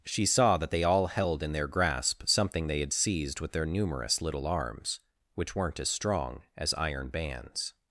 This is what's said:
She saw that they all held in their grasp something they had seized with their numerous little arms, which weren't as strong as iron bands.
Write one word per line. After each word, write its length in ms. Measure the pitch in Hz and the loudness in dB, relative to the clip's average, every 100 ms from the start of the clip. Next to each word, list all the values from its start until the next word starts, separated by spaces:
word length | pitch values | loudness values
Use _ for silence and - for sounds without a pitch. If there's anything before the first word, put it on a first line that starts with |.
She 220 | - - | -6 0
saw 320 | 98 - 120 87 | 2 6 6 4
that 140 | 78 | 2
they 120 | 85 | 2
all 240 | 85 95 92 | 4 4 4
held 360 | - 92 78 | 0 0 0
in 80 | 78 | -2
their 160 | 76 73 | -2 -2
grasp 560 | 92 87 65 - - | 2 2 2 -2 -2
something 420 | - - 101 - 78 | 2 2 2 0 0
they 120 | 76 | 0
had 140 | 71 | 0
seized 460 | - - 87 71 - | 0 2 0 -2 -4
with 120 | 78 | -4
their 140 | 82 | -2
numerous 560 | 80 92 98 67 58 - | 0 0 0 -2 -2 0
little 260 | 80 71 71 | 0 -2 -2
arms, 520 | 85 62 52 - - _ _ _ | 0 -2 -6 -8 -8 _ _ _
which 200 | - 87 | -6 -4
weren't 240 | 98 87 - | -2 -2 -2
as 100 | 69 | -4
strong 520 | - 104 95 64 62 _ - | -2 0 0 -2 -8 _ -6
as 160 | 73 | -4
iron 360 | - 78 67 65 | 0 -2 -2 -4
bands. 640 | 80 78 62 - - - _ _ | -4 -4 -6 -8 -8 -8 _ _